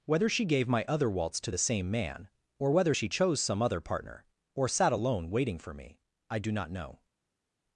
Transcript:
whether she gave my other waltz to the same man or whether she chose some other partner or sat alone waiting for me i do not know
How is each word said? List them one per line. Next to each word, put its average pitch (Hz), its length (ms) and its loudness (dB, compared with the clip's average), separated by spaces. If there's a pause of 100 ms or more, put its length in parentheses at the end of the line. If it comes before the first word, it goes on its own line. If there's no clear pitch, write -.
whether 165 240 4
she 233 160 0
gave 135 220 4
my 117 200 2
other 143 220 2
waltz 87 320 0
to - 100 -4
the 90 100 -2
same 95 320 0
man 98 380 -4 (300)
or 139 140 0
whether 165 240 4
she 113 160 0
chose 180 320 2
some 104 220 0
other 101 180 0
partner - 440 -8 (300)
or 131 140 0
sat 170 240 2
alone 104 380 0
waiting 107 280 0
for 80 140 -12
me 69 280 -16 (280)
i 113 100 -4
do 107 120 -2
not 95 200 -2
know 87 300 -8 (760)